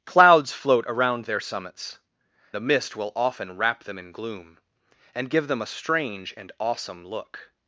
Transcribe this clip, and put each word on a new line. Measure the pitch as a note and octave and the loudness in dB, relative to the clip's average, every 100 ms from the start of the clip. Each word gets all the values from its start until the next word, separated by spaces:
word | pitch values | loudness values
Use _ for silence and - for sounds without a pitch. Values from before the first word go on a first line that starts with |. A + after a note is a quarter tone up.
Clouds | - F3+ F3+ E3+ C3+ | 2 8 10 10 6
float | - C3+ B2 A2+ | -4 4 4 4
around | A#2 B2+ A#2+ | 0 2 0
their | A2+ G#2+ | -2 -4
summits, | - G#2 F2+ - - - _ _ _ _ _ G#2 | -4 -8 -10 -14 -16 -16 _ _ _ _ _ -6
the | |
mist | A#2+ C#3 - G#2+ | 0 0 -2 -8
will | G#2 - | -6 -2
often | B2+ A#2 F#2+ F#2 | -2 -2 -12 -2
wrap | A2+ A#2 | -2 -2
them | - F#2+ | -10 -12
in | F2+ | -14
gloom | F2 A2+ G2+ E2 E2 _ _ _ _ _ | -12 -10 -10 -14 _ _ _ _ _ _
and | A#2+ B2+ | -8 0
give | D#3 C#3+ | -2 0
them | B2+ | -4
a | G#2+ | -4
strange | - - D#3+ C3+ G2 F#2 - | -8 -2 -2 -2 -8 -14 -16
and | F#2 - | -18 -6
awesome | A2+ A#2 - F2 F2 | -4 -4 -8 -14 -10
look. | G#2+ - - - _ | -10 -10 -18 -20 _